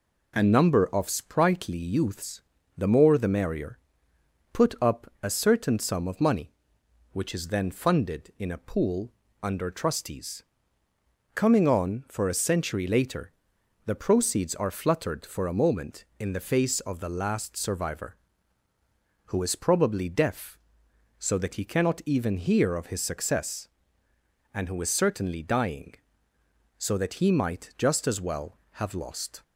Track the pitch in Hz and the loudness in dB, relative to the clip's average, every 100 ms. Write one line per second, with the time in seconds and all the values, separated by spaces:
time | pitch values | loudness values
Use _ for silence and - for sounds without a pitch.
0 | _ _ _ 110 104 117 170 127 92 98 | _ _ _ 2 6 6 6 4 4 0
1 | - - _ - 170 180 - 87 85 120 | -2 -8 _ 2 2 2 -4 -6 -2 0
2 | 123 - - - _ _ _ - 95 120 | 0 -4 -12 -14 _ _ _ -4 2 6
3 | 156 147 107 101 92 80 73 - _ _ | 6 6 2 0 -2 -4 -8 -14 _ _
4 | _ _ _ _ _ - 233 - 120 113 | _ _ _ _ _ 2 2 4 0 0
5 | - _ 101 - 208 226 147 110 - 90 | -8 _ -6 0 2 2 2 -2 -2 -2
6 | 90 92 151 98 - _ _ _ _ _ | -4 0 0 0 -6 _ _ _ _ _
7 | _ 95 95 92 85 101 95 - 170 175 | _ -8 -6 -6 -2 -2 -2 -2 2 2
8 | 90 78 - _ 92 85 - 202 117 90 | 0 -6 -12 _ -6 -6 -4 0 0 -2
9 | 113 _ _ _ 101 92 90 - 165 - | -6 _ _ _ -6 -4 -4 -4 -4 -4
10 | - 69 - - _ _ _ _ _ _ | -8 -12 -12 -16 _ _ _ _ _ _
11 | _ _ _ - 214 226 156 113 90 113 | _ _ _ 0 4 6 6 4 2 -4
12 | - - 95 87 - 170 - 101 90 117 | -8 -2 0 0 0 0 0 -4 2 2
13 | 131 - - _ _ _ _ _ - - | 0 -6 -12 _ _ _ _ _ -6 -4
14 | - 233 233 214 175 - 98 - 156 160 | 4 4 4 -2 -2 -4 -6 -2 -2 0
15 | - 76 - - 90 92 165 98 73 - | -2 -8 -8 -4 -2 2 2 2 -6 -12
16 | _ _ 101 92 - 131 131 - - 90 | _ _ -6 -4 0 0 2 -2 -4 -6
17 | 87 87 101 107 - - - 92 85 76 | -6 -4 -2 -4 -6 -6 -4 -2 -4 -6
18 | - _ _ _ _ _ _ _ _ _ | -12 _ _ _ _ _ _ _ _ _
19 | _ _ _ 92 90 - - 175 135 104 | _ _ _ -4 -2 -2 2 4 4 0
20 | 90 90 151 - - - _ _ _ _ | -2 2 0 -2 -18 -20 _ _ _ _
21 | _ _ - 98 95 - 101 165 170 165 | _ _ -2 -2 -2 -6 -2 0 0 0
22 | - 135 117 95 104 220 107 85 - - | -2 0 0 -2 2 2 2 0 -6 -6
23 | - - - 113 - - - _ _ _ | -6 -6 -2 -2 -4 -12 -14 _ _ _
24 | _ _ _ _ _ 101 90 90 85 - | _ _ _ _ _ -8 -6 -4 -4 0
25 | 196 - 95 82 80 120 110 71 - - | 0 0 -4 -4 -2 -2 -2 -6 -14 -20
26 | _ _ _ _ _ _ _ _ - 101 | _ _ _ _ _ _ _ _ -4 -2
27 | 95 - 190 175 87 92 - - 139 151 | -2 0 2 2 0 -4 -12 -2 0 0
28 | - 98 87 76 76 _ _ - 104 95 | -2 -2 -4 -4 -8 _ _ -8 -6 -6
29 | 64 - - - _ | -10 -10 -12 -14 _